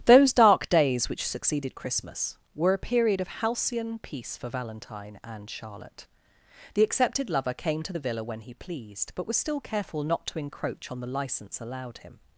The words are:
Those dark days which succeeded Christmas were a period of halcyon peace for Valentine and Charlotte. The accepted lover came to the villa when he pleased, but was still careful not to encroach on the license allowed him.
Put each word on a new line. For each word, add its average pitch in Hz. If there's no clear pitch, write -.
Those 262
dark 214
days 139
which -
succeeded 139
Christmas -
were 175
a 190
period 226
of 180
halcyon 226
peace -
for -
Valentine 110
and 107
Charlotte. -
The 202
accepted 233
lover 135
came 156
to 175
the 170
villa 117
when 113
he 120
pleased, 113
but 185
was 220
still 302
careful 190
not 160
to -
encroach 143
on 123
the 123
license 131
allowed 123
him. 90